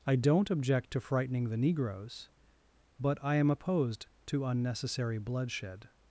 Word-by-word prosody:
I 135 Hz, -, +4 dB
don't 150 Hz, +10 st, +5 dB
object 135 Hz, -8 st, +1 dB
to 135 Hz, -, -1 dB
frightening 130 Hz, -2 st, -1 dB
the 110 Hz, -, -3 dB
negroes, 120 Hz, -, -2 dB, 0.7 s
but 140 Hz, +2 st, 0 dB
I 145 Hz, +1 st, +1 dB
am 145 Hz, 0 st, +5 dB
opposed 145 Hz, -, -1 dB, 0.2 s
to 140 Hz, -2 st, -1 dB
unnecessary 125 Hz, -2 st, -2 dB
bloodshed." 120 Hz, -2 st, -6 dB
130 Hz, 140 wpm, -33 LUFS, 120-145 Hz, 0.7 s, don't